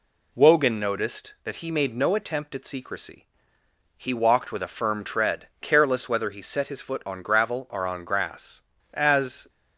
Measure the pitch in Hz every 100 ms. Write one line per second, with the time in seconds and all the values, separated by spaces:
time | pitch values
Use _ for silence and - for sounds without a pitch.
0 | _ _ _ 113 147 170 131 110 104 98
1 | 110 - - - - - 165 156 139 117
2 | 143 208 208 151 151 135 - 135 - 87
3 | - - _ _ _ _ _ _ _ _
4 | 131 120 113 123 - 104 90 - 113 107
5 | 101 113 107 85 - _ - 151 143 127
6 | - 113 107 98 - 143 139 135 - 131
7 | - 95 90 107 113 123 131 101 92 90
8 | 87 98 85 78 - - _ _ _ -
9 | 147 139 131 - - _ _